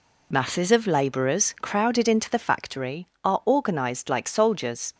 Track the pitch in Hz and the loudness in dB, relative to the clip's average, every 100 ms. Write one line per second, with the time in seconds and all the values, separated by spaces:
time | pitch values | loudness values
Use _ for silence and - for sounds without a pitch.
0 | _ _ _ 135 127 - 180 233 214 151 | _ _ _ -2 0 -4 2 2 4 2
1 | 139 131 131 170 - - - 202 226 240 | 2 0 0 0 -2 -4 -4 0 2 2
2 | 233 220 - 233 - - - 139 131 151 | 4 2 0 -4 0 -2 -4 -8 -6 -8
3 | 180 _ 190 190 - 277 240 160 127 123 | -14 _ -2 0 2 2 2 -2 -2 -4
4 | - 123 - - 220 196 123 117 - | -2 -2 -2 2 2 2 -4 -6 -10